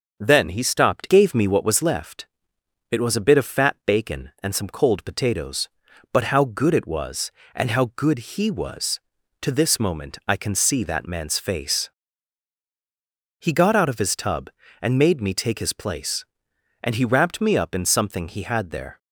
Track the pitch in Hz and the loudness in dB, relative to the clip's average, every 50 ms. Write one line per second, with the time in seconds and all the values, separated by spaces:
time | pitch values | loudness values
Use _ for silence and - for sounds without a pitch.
0 | _ _ _ _ 104 113 147 139 92 78 90 110 127 - - - 139 107 85 - | _ _ _ _ 2 4 4 4 4 2 -4 -4 -4 -2 2 2 2 2 2 -2
1 | - - - 196 208 185 - 120 104 95 95 95 78 107 104 - 156 170 135 78 | 0 4 6 6 6 6 2 2 2 4 2 2 2 2 0 0 0 0 -2 -4
2 | 76 - - - - _ _ _ _ _ _ _ _ _ _ _ _ _ 120 113 | -8 -12 -20 -20 -20 _ _ _ _ _ _ _ _ _ _ _ _ _ -2 -2
3 | 120 120 107 113 95 139 147 139 123 - - - 135 143 - _ _ - 104 110 | 0 0 -2 2 4 6 6 6 4 2 0 2 2 2 0 _ _ 2 2 2
4 | 110 - 78 69 64 - _ _ - 98 98 - 101 95 - - 151 131 104 85 | 0 -4 -8 -8 -8 -16 _ _ -6 -6 -4 -4 -6 -8 0 2 2 2 2 0
5 | _ - 85 - 135 123 110 85 71 67 67 - - _ _ _ _ _ - - | _ -10 -6 -2 -2 -2 -2 -2 -6 -6 -6 -8 -8 _ _ _ _ _ -20 -20
6 | _ _ - 127 110 - 139 139 143 127 104 - 123 170 160 123 - - 80 76 | _ _ 0 0 0 2 2 2 2 0 0 0 0 2 2 2 0 -2 -6 -6
7 | 69 65 67 - - - _ _ - - _ - 113 123 110 127 131 113 _ - | -6 -6 -6 -8 -8 -8 _ _ -20 -16 _ -4 -4 -2 0 0 -2 -2 _ -2
8 | 143 156 151 120 113 - - - 208 220 170 92 73 67 65 - - - - - | 0 0 0 -2 -6 -10 -6 -2 -2 -2 -2 -4 -6 -8 -8 -8 -6 -6 -6 -8
9 | _ _ _ _ _ _ _ _ - 147 131 139 160 156 - - 113 95 85 76 | _ _ _ _ _ _ _ _ -6 -2 0 2 2 2 2 0 0 -2 -2 -4
10 | 71 76 - - _ - 101 95 - 104 98 - - - 143 127 98 87 82 78 | -8 -12 -16 -10 _ -4 -4 -2 -2 -4 -2 0 0 0 0 0 -2 -2 -4 -4
11 | - 85 87 82 78 73 - - - - 95 78 69 - - - - - _ _ | -4 -4 -8 -8 -6 -4 -6 -4 -4 -4 -6 -4 -4 -4 -4 -4 -4 -8 _ _
12 | _ _ _ _ _ _ _ _ _ _ _ _ _ _ _ _ _ _ _ _ | _ _ _ _ _ _ _ _ _ _ _ _ _ _ _ _ _ _ _ _
13 | _ _ _ _ _ _ _ _ - 175 143 - 170 202 220 214 180 139 120 - | _ _ _ _ _ _ _ _ -2 0 4 4 4 6 4 4 2 2 0 -2
14 | 107 - - - - 101 85 69 67 - _ _ _ - - _ - 117 127 131 | -2 -2 -2 -4 -4 -4 -4 -4 -6 -10 _ _ _ -20 -16 _ -2 0 4 4
15 | 147 170 180 135 104 98 92 - - 117 113 - - - - - - 104 85 71 | 4 4 4 2 0 -2 -2 -2 -4 -4 -4 -2 -4 -6 -6 -4 -6 -6 -6 -4
16 | - - - - - _ _ _ _ _ _ _ _ _ _ _ - 120 117 110 | -6 -6 -8 -8 -10 _ _ _ _ _ _ _ _ _ _ _ -4 -4 0 0
17 | 127 110 123 135 165 175 - - 214 220 196 120 87 - - 92 90 - - 120 | 0 2 4 2 2 2 0 -2 0 2 2 2 0 -2 -4 -4 0 0 2 0
18 | 107 101 - 98 85 82 - 104 92 - 120 113 101 85 78 67 65 65 - _ | 0 -2 -4 -8 -8 -6 -8 -10 -6 -2 -2 -4 -2 -4 -8 -10 -10 -10 -16 _
19 | _ _ | _ _